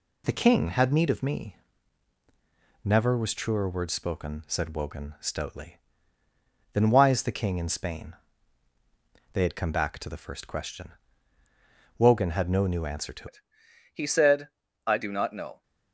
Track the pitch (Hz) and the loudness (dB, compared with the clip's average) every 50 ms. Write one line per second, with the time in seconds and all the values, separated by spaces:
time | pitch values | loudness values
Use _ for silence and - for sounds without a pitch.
0 | _ _ _ _ _ - - - - 233 247 - 90 85 87 127 131 131 139 156 | _ _ _ _ _ -6 -4 2 4 4 4 4 2 0 2 0 2 2 2 2
1 | 170 147 113 - - - - - - 107 - _ _ _ _ _ _ _ _ _ | 2 2 0 0 -2 -4 -4 -6 -8 -12 -16 _ _ _ _ _ _ _ _ _
2 | _ _ _ _ _ _ _ _ _ _ _ _ _ _ _ _ _ 98 107 113 | _ _ _ _ _ _ _ _ _ _ _ _ _ _ _ _ _ 2 2 4
3 | 110 123 123 120 113 104 - - - - 110 104 98 92 87 90 90 85 - - | 4 2 0 0 -2 -4 -4 -6 -2 -2 0 0 0 -2 -2 -2 -4 -4 -6 -6
4 | - 87 82 - - 78 76 - - - - - 85 82 78 78 76 71 - 78 | -4 -6 -6 -4 -6 -6 -6 -6 -6 -6 -4 -4 -4 -4 -4 -4 -6 -4 -6 -10
5 | 71 73 73 _ - - - - 76 - - - 73 82 - _ _ _ _ _ | -10 -10 -12 _ -10 -8 -6 -6 -8 -8 -8 -12 -16 -16 -18 _ _ _ _ _
6 | _ _ _ _ _ _ _ _ _ _ _ _ _ _ _ 104 107 110 113 131 | _ _ _ _ _ _ _ _ _ _ _ _ _ _ _ 2 2 6 6 6
7 | 139 135 131 117 - 120 - - - 101 92 87 82 85 - - - 87 82 78 | 6 6 4 0 -2 -4 -4 -2 -2 -2 -2 -2 -2 -4 -4 -4 -6 -6 -8 -8
8 | 76 80 80 _ _ _ _ _ _ _ _ _ _ _ _ _ _ _ _ _ | -12 -14 -18 _ _ _ _ _ _ _ _ _ _ _ _ _ _ _ _ _
9 | _ _ _ _ _ _ _ 95 92 85 - - 92 82 78 82 78 73 - - | _ _ _ _ _ _ _ 0 0 0 0 -2 -4 -2 0 0 -2 -2 -4 -10
10 | - 80 80 - - - 71 - - - - 78 78 - - - 87 85 - _ | -10 -10 -12 -10 -10 -12 -12 -12 -12 -8 -8 -8 -8 -8 -12 -12 -16 -16 -18 _
11 | _ _ _ _ _ _ _ _ _ _ _ _ _ _ _ _ _ _ _ - | _ _ _ _ _ _ _ _ _ _ _ _ _ _ _ _ _ _ _ 6
12 | 113 120 120 107 98 87 80 95 90 87 92 95 98 95 87 85 80 73 73 76 | 6 6 6 6 2 0 0 0 0 2 2 2 2 2 0 -2 -4 -4 -6 -8
13 | - - - - - - _ - _ _ _ _ _ _ _ _ _ _ _ - | -8 -10 -12 -14 -16 -18 _ -20 _ _ _ _ _ _ _ _ _ _ _ -8
14 | 151 135 - 165 151 143 143 143 147 _ _ _ _ _ _ _ _ 110 107 107 | -6 0 4 6 6 6 6 4 0 _ _ _ _ _ _ _ _ 0 0 0
15 | 104 101 98 98 104 - 104 101 85 67 - _ _ _ _ _ _ _ | 0 -4 -2 -2 -2 -2 -4 -8 -10 -10 -12 _ _ _ _ _ _ _